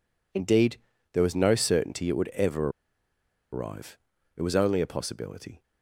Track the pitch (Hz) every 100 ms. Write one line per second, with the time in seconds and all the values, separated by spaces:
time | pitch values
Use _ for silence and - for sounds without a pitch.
0 | _ _ _ 98 92 110 117 - _ _
1 | _ 87 90 90 95 113 - 85 - -
2 | 87 69 - - 98 76 76 - _ _
3 | _ _ _ _ _ 64 57 52 - -
4 | _ _ _ - 85 92 101 95 80 -
5 | - 57 52 - - - _ _